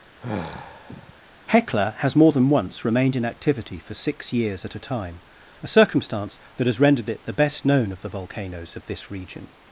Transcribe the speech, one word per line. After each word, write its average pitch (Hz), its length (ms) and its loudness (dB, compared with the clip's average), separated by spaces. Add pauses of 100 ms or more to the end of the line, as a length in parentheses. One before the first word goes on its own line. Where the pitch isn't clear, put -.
(1500)
Hecla 110 520 2
has 135 140 0
more 156 200 8
than 135 160 4
once 107 340 0
remained 131 320 2
in 120 80 -2
activity 117 560 -4
for - 140 -14
six - 400 -6
years 110 320 -2
at - 100 -10
a 104 40 -10
time 90 420 -8 (420)
a - 40 -10
circumstance 127 720 2 (180)
that 123 120 0
has 120 120 0
rendered 135 300 4
it - 140 -6
the 110 100 -6
best 147 320 0
known 131 260 2
of 92 100 -12
the 101 80 -8
volcanoes 92 680 -10
of 92 100 -12
this - 240 -10
region. 92 380 -12 (240)